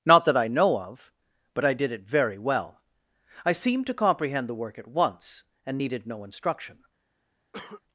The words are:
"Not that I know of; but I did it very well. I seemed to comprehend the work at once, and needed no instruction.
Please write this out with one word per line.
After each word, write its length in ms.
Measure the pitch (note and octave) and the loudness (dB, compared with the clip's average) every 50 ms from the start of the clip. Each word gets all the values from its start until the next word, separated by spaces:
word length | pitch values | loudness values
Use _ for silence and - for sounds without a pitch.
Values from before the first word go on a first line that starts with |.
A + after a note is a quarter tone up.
| _ | _
"Not 220 | D#3+ E3 E3+ E3 | 8 8 8 8
that 120 | D#3+ C3+ | 4 2
I 100 | B2+ A#2 | 2 0
know 320 | A2+ A#2+ D3 F#3+ G3 C#3 G2+ | 0 2 2 2 2 2 0
of; 320 | F2+ F#2 A#2+ - - - _ _ _ _ _ _ _ _ _ | -4 -10 -16 -20 -20 -20 _ _ _ _ _ _ _ _ _
but 100 | B2 C#3 | 0 0
I 120 | C#3 C3 | 0 0
did 160 | B2 C#3+ B2+ | 0 -2 -4
it 180 | A#2+ G2+ F#2+ G#2 | -4 -8 -8 0
very 300 | C3+ D3+ C3 A2+ G2 G2+ | 0 2 2 0 -2 -6
well. 420 | G#2+ C3+ C#3 A2+ F2 D#2+ - _ _ _ _ _ _ _ _ _ _ _ - - - | -4 -2 -2 -2 -2 -6 -14 _ _ _ _ _ _ _ _ _ _ _ -20 -4 -2
I 60 | F3 | 0
seemed 340 | F3 - - B3+ A#3+ C4 B3+ | 0 2 0 0 0 -2 -4
to 80 | - B3 | -6 -4
comprehend 560 | - G#3+ G3 E3+ - D#3 C3+ C#3 C#3 B2+ A#2 | 0 2 2 2 0 -2 -4 -4 -4 -4 -6
the 80 | A#2+ | -6
work 220 | A2 A#2 G#2+ - - | -8 -8 -10 -10 -16
at 80 | G#2+ | -18
once, 560 | A2+ B2+ E3 F3 B2+ F2+ - - - - - _ _ _ _ _ | -8 -2 0 0 0 -2 -8 -10 -10 -10 -10 _ _ _ _ _
and 140 | C3 C3+ | -8 -6
needed 320 | C3+ C#3 C3 B2+ A#2 G#2 | -4 -4 -4 -6 -8 -8
no 160 | A2+ A#2 G#2+ G2+ | -10 -12 -12 -12
instruction. 640 | G2+ G#2 - - F3 D#3 - - - - _ _ _ _ _ _ _ _ _ _ _ _ _ _ _ - - - - G#3 - _ _ | -14 -14 -6 -6 -6 -6 -6 -12 -18 -18 _ _ _ _ _ _ _ _ _ _ _ _ _ _ _ -18 -16 -16 -16 -20 -20 _ _